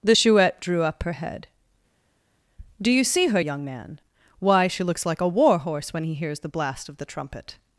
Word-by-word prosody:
The 225 +2 +6
Chouette 210 -5 +5
drew 175 -2 -1
up 155 -1 -3
her 170 - -5
head. 165 +1 -11 1.3
"Do 235 - +1
you 260 +1 +4
see 360 +9 +3
her, 195 -5 +1
young 145 -4 -3
man? 135 +3 -13 0.4
Why, 190 -1 +4
she 185 +1 -4
looks 175 0 -3
like 165 -1 -3
a 180 - 0
war 240 - +4
horse 150 -2 -7
when 165 -1 -5
he 160 - -5
hears 150 -1 -7
the 165 - -10
blast 140 -4 -6
of 150 -2 -18
the 145 - -11
trumpet!" - - -13
170 Hz, 210 wpm, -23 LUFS, 150-195 Hz, 1.3 s, The